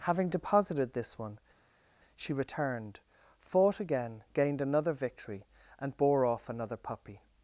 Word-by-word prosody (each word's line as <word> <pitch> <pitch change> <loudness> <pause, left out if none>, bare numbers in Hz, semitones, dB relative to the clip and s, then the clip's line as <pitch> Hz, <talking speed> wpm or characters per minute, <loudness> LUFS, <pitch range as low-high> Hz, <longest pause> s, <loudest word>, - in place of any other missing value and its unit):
Having 180 +1 +2
deposited 175 - +2
this 120 -2 -4
one, 110 -1 -9 0.8
she 150 - -3
returned, 130 -6 -3 0.4
fought 195 +3 +4
again, 120 - -3
gained 145 0 +2
another 150 +4 +2
victory, 120 -6 -7 0.3
and 140 -1 -6
bore 140 -2 +5
off 120 +1 -1
another 115 -2 -6
puppy. - - -11
135 Hz, 130 wpm, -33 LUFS, 120-155 Hz, 0.8 s, bore